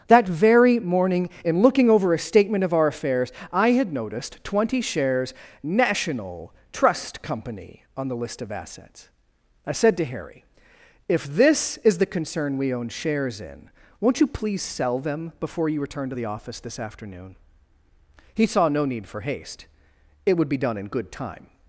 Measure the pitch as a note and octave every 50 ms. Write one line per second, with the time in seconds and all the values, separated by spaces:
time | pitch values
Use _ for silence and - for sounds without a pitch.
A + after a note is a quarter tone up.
0 | _ - A3+ A#3+ G#3+ F#3 F3 D#3 G3+ A3 A#3 A#3+ B3 B3 A#3+ A#3 - F3 F3+ F#3
1 | F3+ F#3 F3+ F3+ F3+ F3 - - - E3+ E3 F3 G#3+ C4 C4 C#4 B3+ A#3 A3 G#3+
2 | F#3+ F3+ E3+ D#3 - - - G#3+ G3+ F#3+ A3 F#3+ F#3+ E3+ E3+ E3 D#3 D3 - -
3 | - C#3 B2+ B2+ B2+ A#2+ - - - - - F3+ G#3+ A#3+ B3 B3 C4+ F#3 D3+ B2+
4 | A2+ G#2 - B2 - - - - _ - G3 G3+ A3 A3+ B3+ B3+ A3 - - D#3+
5 | C#3 C3 C3 B2+ C3 B2+ - - - - - _ - D3 F3+ A3+ B3+ - G3+ -
6 | - F3 C#3 A#2 G2 F#2 F2 E2+ D#2+ - _ _ _ _ - - C#4 A3+ E3 -
7 | - - - - - - D3 A2 G2+ B2 A2 F#2+ E2+ - - _ _ _ _ -
8 | C3+ C3 B2+ A#2 A#2 A2+ - - B2 G2 G#2 F#2 E2 - - - - - _ -
9 | - _ _ _ _ _ _ _ _ _ _ _ _ - - - A#3+ A3+ F#3+ E3+
10 | D#3+ B2 B2+ G#2 E2 - - - _ _ _ _ _ _ _ _ - _ _ _
11 | _ - F3+ D#3 - C#3 C#3+ F3 B3+ D4+ D4+ - - - - - - A3 F#3+ E3
12 | F#3+ - - F3+ D#3+ - - E3+ D3 C#3+ C#3 C3+ C3+ C3+ B2+ A#2+ A#2+ A#2 - -
13 | - E3 D3 C#3+ C#3 B2+ G#2+ G#2 F#2+ D2 C#2 D2 - - _ _ _ _ _ _
14 | G3 A#3+ C4 - D4+ - - - G#3+ G#3+ G3+ F#3 - - - - C3+ B2+ B2 C3
15 | C#3 D#3+ C#3+ D#3+ E3 E3 - _ E3 D3+ - F3 D#3+ D#3 D#3 D3 C#3+ C#3 - D3
16 | C3+ B2+ C3 A#2+ A#2 G#2+ G#2 A2 - B2 A#2 - - A#2 - - A#2 G#2+ - -
17 | A2 G2+ F#2 F2 F#2 F#2 G2 _ _ _ _ _ _ _ _ _ _ _ _ _
18 | _ _ _ - _ _ _ - A3+ - - G3+ F3 D#3 C#3+ D3 D3 C3+ B2 A2+
19 | G2 - - G#2 F#2+ C#3+ C3 E2+ D#2+ - - - - _ _ _ _ _ _ _
20 | _ _ _ _ _ G3+ F#3 E3+ D#3 C3+ C#3+ C3 C#3 B2 A2+ G2+ G2 G#2 - B2+
21 | G2+ - - - C#3 G2+ D#2+ - - _ _ _ _